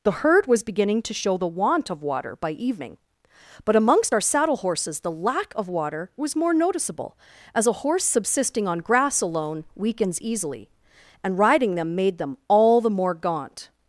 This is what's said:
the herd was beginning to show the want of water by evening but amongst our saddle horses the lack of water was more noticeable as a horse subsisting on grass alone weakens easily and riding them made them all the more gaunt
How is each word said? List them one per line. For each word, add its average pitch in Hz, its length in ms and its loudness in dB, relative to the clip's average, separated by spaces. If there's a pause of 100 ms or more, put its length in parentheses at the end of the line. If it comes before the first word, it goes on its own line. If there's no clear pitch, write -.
the - 180 0
herd 349 260 4
was 233 160 4
beginning 208 400 0
to - 100 -8
show 190 240 -2
the 180 100 -2
want 208 420 -2
of 160 120 -8
water 131 380 -6
by 160 120 -4
evening 160 460 -6 (680)
but 214 100 4
amongst 247 400 4
our 214 80 2
saddle 294 360 0
horses 165 440 -6
the 170 100 -4
lack 233 460 -4
of 196 100 -4
water 160 480 -4
was 294 220 -4
more 339 160 2
noticeable 320 640 0 (360)
as 226 140 2
a 220 60 2
horse 330 320 -2
subsisting 220 600 -2
on 170 120 -2
grass 254 420 0
alone 160 460 -4 (100)
weakens 202 460 -2
easily 165 480 -8 (520)
and 190 160 -2
riding 220 380 4
them 165 200 -2
made 190 220 0
them 143 200 -6 (100)
all 226 320 6
the 226 100 0
more 185 240 0
gaunt 165 580 -6 (160)